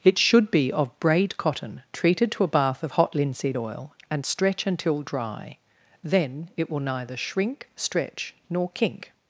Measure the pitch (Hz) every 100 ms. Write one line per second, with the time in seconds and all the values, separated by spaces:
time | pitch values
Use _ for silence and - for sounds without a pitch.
0 | 190 185 - 233 214 160 131 - 135 _
1 | 160 165 196 - 160 139 - 131 _ -
2 | 170 180 233 - 180 151 135 131 151 -
3 | 170 147 143 123 139 123 113 117 139 _
4 | _ 151 - - 190 190 202 175 170 147
5 | 139 135 113 107 - - _ _ _ _
6 | 151 185 139 139 165 - 165 147 139 131
7 | 123 127 - 196 208 277 - - - 175
8 | 139 - - _ _ 175 180 - 202 -
9 | - _